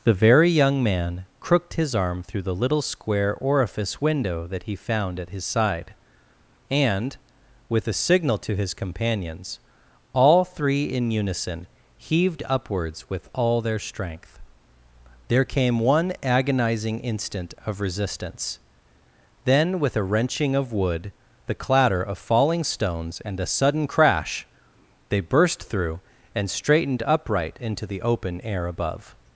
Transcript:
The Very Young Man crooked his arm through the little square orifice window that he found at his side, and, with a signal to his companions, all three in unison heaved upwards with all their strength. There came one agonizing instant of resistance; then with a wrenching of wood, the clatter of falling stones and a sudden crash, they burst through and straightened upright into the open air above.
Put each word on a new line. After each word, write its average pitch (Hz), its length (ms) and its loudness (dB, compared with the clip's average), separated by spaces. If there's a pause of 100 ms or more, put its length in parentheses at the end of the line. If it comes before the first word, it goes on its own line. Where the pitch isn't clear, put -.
The 113 120 6
Very 123 340 6
Young 139 320 4
Man 92 440 0 (140)
crooked - 360 0
his 151 180 0
arm 90 300 0
through - 180 -4
the 90 140 -2
little 131 260 0
square 101 540 -2
orifice 131 640 -2
window 104 460 0
that 90 160 -6
he 104 120 -4
found 95 440 -4
at 85 100 -8
his 92 160 -8
side, 101 480 -2 (800)
and, 127 460 0 (520)
with 113 180 0
a 107 60 -2
signal 165 460 2
to - 160 -4
his 95 180 -2
companions, 92 840 -6 (540)
all 151 300 6
three 143 420 0
in 123 260 0
unison 92 560 -2 (280)
heaved 170 540 0
upwards 92 600 -4
with 92 240 -6
all 120 260 2
their 110 160 -2
strength. - 640 -10 (840)
There 127 180 2
came 123 340 0
one 151 340 2 (100)
agonizing 123 800 0
instant 104 520 -6 (140)
of 101 120 -4
resistance; 95 800 -4 (880)
then 160 340 2
with 143 160 0
a 107 80 2
wrenching 120 520 0
of 135 180 -2
wood, 92 380 0 (340)
the 113 100 -2
clatter 127 460 2
of 101 160 -4
falling 151 460 2
stones 82 580 -4
and 98 180 -6
a 92 60 -2
sudden 143 400 0
crash, 120 600 2 (640)
they 101 120 0
burst 151 480 0
through 87 300 -2 (340)
and 101 160 -2
straightened 147 560 0
upright 98 560 -2
into 110 240 -6
the 95 160 -6
open 98 400 -2
air 95 240 -4
above. 87 500 -6 (200)